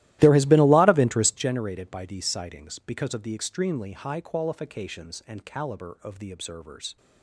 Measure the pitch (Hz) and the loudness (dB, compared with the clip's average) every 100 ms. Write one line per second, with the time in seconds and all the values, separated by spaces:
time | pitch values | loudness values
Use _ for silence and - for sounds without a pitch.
0 | _ _ 151 143 139 156 143 151 190 160 | _ _ 6 6 6 6 8 8 6 4
1 | 120 117 107 - 131 127 107 92 90 95 | 2 2 0 0 -4 -4 -6 -10 -12 -12
2 | 92 98 - 101 87 76 76 - - 120 | -10 -8 -6 -6 -10 -14 -18 -16 -12 -6
3 | 135 117 110 107 - - 185 147 98 92 | -6 -6 -8 -8 -8 -4 -4 -4 -8 -10
4 | 139 156 - 165 160 151 139 - 92 - | -8 -8 -6 -6 -4 -6 -10 -10 -10 -12
5 | 82 - - 107 - 135 147 95 87 - | -14 -16 -14 -16 -12 -8 -8 -8 -14 -14
6 | 107 95 101 90 - 82 80 69 - - | -16 -14 -14 -12 -14 -14 -16 -16 -16 -16
7 | _ _ | _ _